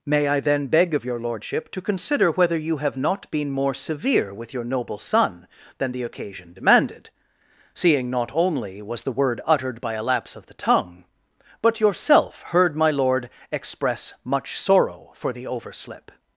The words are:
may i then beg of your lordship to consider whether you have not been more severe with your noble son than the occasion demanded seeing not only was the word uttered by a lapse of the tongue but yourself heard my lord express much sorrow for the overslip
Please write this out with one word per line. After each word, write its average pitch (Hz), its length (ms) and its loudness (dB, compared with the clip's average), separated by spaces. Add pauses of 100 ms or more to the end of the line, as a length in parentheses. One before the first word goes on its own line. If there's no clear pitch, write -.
may 147 240 0
i 143 120 0
then 147 280 0
beg 160 280 2
of 123 100 -2
your 120 160 -4
lordship 117 520 -6
to 180 100 -8
consider 196 500 2
whether 170 260 2
you 156 200 -2
have 135 180 -2
not 160 340 -2
been 147 200 -2
more 135 240 0
severe 151 600 0
with 113 200 -12
your 123 100 -4
noble 120 340 -4
son 104 480 0 (320)
than 127 140 -4
the 123 120 -4
occasion 98 500 -10
demanded 143 580 0 (640)
seeing 135 360 2
not 123 240 -2
only 135 500 -2
was 113 180 -6
the 135 100 -4
word 120 340 -2
uttered 127 360 0
by 113 120 -6
a 110 100 -6
lapse 123 320 -2
of 107 100 -18
the - 80 -20
tongue 92 520 -2 (580)
but 226 160 0
yourself 208 680 4
heard 170 280 2
my 156 160 2
lord 131 380 0 (220)
express - 640 0 (100)
much 131 340 -2
sorrow 123 580 4
for 131 180 -4
the 123 140 -10
overslip 113 640 -6 (240)